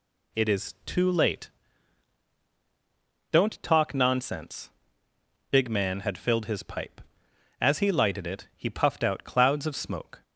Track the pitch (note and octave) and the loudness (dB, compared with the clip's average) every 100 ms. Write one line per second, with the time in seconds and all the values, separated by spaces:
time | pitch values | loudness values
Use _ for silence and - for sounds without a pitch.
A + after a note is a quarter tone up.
0 | _ _ _ - G#2+ G2 - - - - | _ _ _ -2 0 0 -2 -14 -4 0
1 | F#3 F3+ B2+ - - _ _ _ _ _ | 2 2 0 0 -12 _ _ _ _ _
2 | _ _ _ _ _ _ _ _ _ _ | _ _ _ _ _ _ _ _ _ _
3 | _ _ _ D#3+ G#3+ - - D#3+ D3+ C3+ | _ _ _ 2 2 -4 2 4 4 2
4 | B2+ B2+ - E2+ - - - _ _ _ | 2 0 -2 -8 -8 -16 -16 _ _ _
5 | _ _ _ _ _ C3+ B2 G#2+ F#2+ F#2+ | _ _ _ _ _ 0 2 -2 -2 -2
6 | G#2 F#2 - A#2 G#2+ G2+ - - - - | -4 -4 -2 0 -2 -6 -6 -8 -10 -14
7 | - _ _ _ _ _ B2+ D#3 G3+ E3+ | -20 _ _ _ _ _ 0 2 0 2
8 | G#2+ F#2+ E2+ F#2+ - _ A#2 - D3 - | 0 0 -6 -8 -12 _ -8 0 0 2
9 | G#2+ G2 - - B2+ D3 D3 C#3 - F2+ | -2 -2 -2 2 4 2 -4 -8 -6 -8
10 | - - _ | -8 -20 _